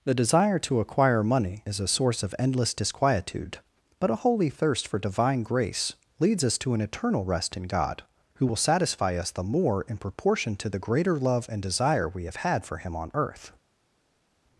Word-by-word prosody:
The 130 - +1
desire 165 - +5
to 135 -5 0
acquire 120 0 +3
money 105 -4 0
is 105 -1 -5
a 100 - -3
source 120 +2 +2
of 100 - -4
endless 125 -2 +1
disquietude, 105 - -1 0.4
but 185 - +1
a - - -2
holy 225 -10 +4
thirst 145 0 0
for - - -2
Divine 115 +6 0
grace 120 +2 -1 0.3
leads 185 +3 +3
us 120 -3 +3
to 130 - -1
an 110 - 0
eternal 200 - -1
rest 95 -1 -2
in 90 -2 -8
God, - - -2 0.4
who 130 - +2
will 120 -3 0
satisfy 150 - +2
us 85 +2 -3
the 90 - -6
more 100 - +1
in 110 - -6
proportion 110 - -1
to 100 +3 -5
the 100 -1 -4
greater 160 - +1
love 125 -2 +1
and 110 -3 -5
desire 95 -2 +1
we 90 -2 -9
have 85 - -10
had - - -1
for - - -8
Him 90 -2 -9
on 80 0 -7
earth. - - -4
115 Hz, 195 wpm, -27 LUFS, 100-140 Hz, 0.4 s, desire